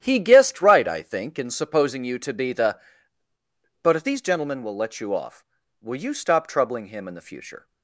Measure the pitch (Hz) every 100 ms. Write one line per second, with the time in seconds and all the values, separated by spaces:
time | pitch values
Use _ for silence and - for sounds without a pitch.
0 | - 262 185 262 262 - 196 180 85 82
1 | - 98 117 156 123 - 151 160 143 131
2 | 123 123 - 113 131 120 113 - _ _
3 | _ _ _ _ _ _ _ _ 170 160
4 | 262 277 - 175 143 135 110 101 110 -
5 | 107 92 62 - _ _ _ _ 110 131
6 | 233 294 - 165 - 143 120 120 98 104
7 | 95 85 - 64 - - _ _